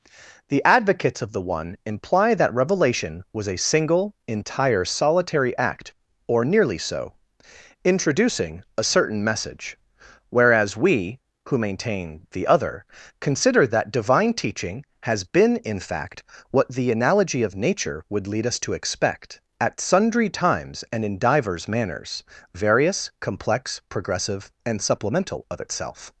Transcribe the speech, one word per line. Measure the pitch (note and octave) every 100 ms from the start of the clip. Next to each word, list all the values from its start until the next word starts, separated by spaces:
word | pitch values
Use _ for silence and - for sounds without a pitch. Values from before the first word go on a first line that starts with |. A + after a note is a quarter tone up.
| _ - - - _
The | C#3
advocates | - A#3 G3+ - C3+ -
of | G#2+
the | G#2
one | F2+ E2 E2 -
imply | G#2+ G#2 - F3+ A3
that | G3 D3+
Revelation | A#2 C3+ G3 C#3+ A#2 E2+ E2 -
was | A2 G2+
a |
single, | F2+ - D#3 D#3 E3+ G#3 _
entire, | - G#2+ - - C3+ G2+
solitary | F2+ - D3+ F3 F3+ D#3 B2 -
act, | A#2+ - - _ _ _
or | - A#2
nearly | B2 G#3+ D#3+ E2
so, | - C2+ A#1+ _ _ _ - - - _
introducing | F3+ F#3 - C#3+ A#3 - E2+ E2+ - -
a |
certain | A2 F#3 - G#2+
message; | G#2+ A2 - - - - _ _ - - _
whereas | A#2+ A#2+ A2+ G#2
we, | G#2+ F3 C3+ F2+ B2+ _ _ -
who | C3
maintain | G#2+ F#2+ A#2+ G2+ E2+ E2 -
the | F#2 D#2+
other, | D#3+ F2+ - _ - - _
consider | - C3+ B3+ B3 C3
that | A2 G#2
Divine | A#2+ G#2+ C#3 A3
teaching | A3+ A2+ - F2+ G#2+ - _
has | - A2
been | F2+ E3+ A3+ A#3+
in | A2 G2+
fact, | - E2 C#2+ - _ - _
what | B2+ -
the | C3 B2
analogy | A2+ B2+ G3+ F#3 C3+
of | G#2+
nature | F#2 C3 G#3 - D2 -
would | G#2
lead | G2 G#2+ A#2
us | -
to | -
expect, | E2+ - - C#3 - - - _ _
'at | A2+ -
sundry | - F#3+ A3+ A#3 G#3+
times | - F3 G2+ C#2 - -
and | A2+
in | G#2+ F#2+
divers | B2 D3 G#2+ F2+ A2
manners,' | A2+ G#2 C#2 - - - - _
various, | E2+ G#2+ A#2 D#3 G3 - _
complex, | - G2 - A2+ - - _
progressive, | A2 F#2 F#2 - G2 - _
and | A#2+ G#2+
supplemental | - - G#2 D#3 G3 C#2+ -
of | -
itself. | - - C2 - - _